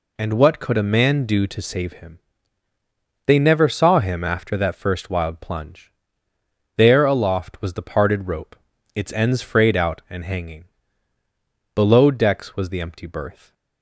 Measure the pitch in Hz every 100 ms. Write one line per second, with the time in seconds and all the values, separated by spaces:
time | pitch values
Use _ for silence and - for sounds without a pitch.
0 | _ - 110 110 143 160 - 107 101 110
1 | 127 143 117 104 98 - - 90 90 -
2 | 82 82 _ _ _ _ _ _ _ _
3 | _ _ - 143 143 156 156 - 165 180
4 | 95 87 87 90 - 101 95 - 98 92
5 | - 90 82 82 - 85 78 82 _ _
6 | _ _ _ _ _ _ _ - 113 131
7 | 143 135 101 92 - - 98 - - 107
8 | 104 104 92 80 - - _ _ _ -
9 | - 107 117 127 - 113 113 95 85 80
10 | _ 92 87 92 85 80 90 _ _ _
11 | _ _ _ _ _ _ _ - 104 117
12 | 143 127 107 95 - - 92 92 85 -
13 | 82 78 71 _ _ _ _ _